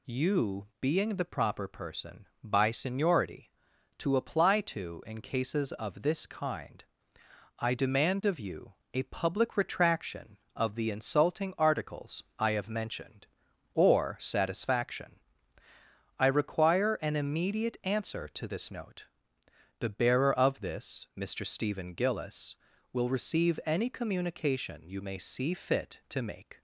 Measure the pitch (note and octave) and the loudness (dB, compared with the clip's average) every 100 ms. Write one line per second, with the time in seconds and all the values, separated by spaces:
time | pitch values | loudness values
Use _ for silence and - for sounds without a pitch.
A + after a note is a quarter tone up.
0 | - A#2+ E3+ G3+ G#2+ G2 G2+ _ C3 F3 | -6 0 2 4 2 -2 -8 _ 0 2
1 | G#3+ F#3 F3 - A2 - G2 - F2 - | 0 -2 -4 0 0 0 -8 -6 -8 -8
2 | F2 F#2+ - _ A2+ G2+ A2 A2+ C3 B2+ | -10 -16 -20 _ 0 4 4 2 -2 2
3 | D#3+ E3 F#2 - - _ _ _ _ - | 4 4 2 -6 -18 _ _ _ _ -4
4 | - C3+ - D#3 F3 G#3 - - F2+ E2+ | 2 2 2 2 4 4 -2 -6 -6 -8
5 | A2+ A2 - B2+ B2+ D3 C#3 - G#2+ F#2+ | -10 -12 -4 -4 0 -2 -2 -4 -6 -2
6 | C3+ D#3+ - - C#3 F#2+ C#2+ - - _ | -2 -2 -4 -6 -6 -4 -8 -18 -20 _
7 | _ _ - - - _ A#2+ B2+ C3 C3+ | _ _ -20 -20 -20 _ 0 2 2 2
8 | D#3+ G3 G3+ E3 G2+ E2 F2 - _ B2+ | 2 2 0 -2 -6 -8 -12 -20 _ -4
9 | - - E3 F#3+ A3+ - F#3+ - E3+ E3 | -4 -2 -2 2 0 0 -2 2 2 2
10 | - - - G#2 _ - A2+ A2 A2 G#2 | -4 -12 -14 -20 _ -2 -2 0 -2 0
11 | - D3+ E3+ - G3 - D#3 D3 - D#2 | 2 4 4 2 -6 2 2 2 -4 -10
12 | - - - - A2 G#2+ G2 A2+ A2+ - | -8 -10 -12 -2 0 0 -2 -6 -4 -8
13 | - - - _ _ _ _ - F#3 G#2 | -12 -20 -20 _ _ _ _ 4 6 6
14 | C#2+ G2+ - G#2 F#2+ - - B2 A#2+ - | 4 -2 0 2 0 0 0 0 -2 -10
15 | - - _ _ _ _ - - - _ | -12 -18 _ _ _ _ -20 -20 -20 _
16 | _ - C3+ C#3 - - D#3 F3+ G#3+ A3 | _ 2 4 4 0 4 4 4 0 -2
17 | D3+ D3+ C#3+ D#3 F3+ G#3+ A3+ - F#3 G#3 | -2 -2 -2 -2 -2 -2 -4 -4 -4 -2
18 | - F#2 D2+ - G#2+ F#2+ - F#2 - - | -2 -4 -6 -6 -6 -2 -2 -4 -10 -18
19 | - _ _ _ _ _ _ _ A#2 G#2 | -20 _ _ _ _ _ _ _ -4 2
20 | A#2+ B2+ C#3 B2+ C3+ C3 G2 E2 - - | 4 6 4 4 2 2 -4 -4 -4 -4
21 | - - F#2+ - G#2 - G#2+ F#2+ F2+ E2+ | -4 -6 -4 -2 -4 -2 -2 -2 -6 -2
22 | B2 G2 E2+ - - - _ _ _ B2 | 0 0 -6 -6 -8 -10 _ _ _ -2
23 | B2 B2+ - E3 E3+ D#3 - E3+ B3 - | 0 2 2 4 2 0 -2 0 -2 -2
24 | A3+ F#3 F3 - D3 C3 - D#2 E2 F#2+ | -2 0 -2 -2 -2 0 -4 -10 -8 -8
25 | G2 G2 - - C3+ F3+ - A#2+ - - | -6 -4 -2 -2 -2 -4 -2 -2 -2 -14
26 | _ C3+ A2+ D2 - - | _ -6 -4 -8 -16 -20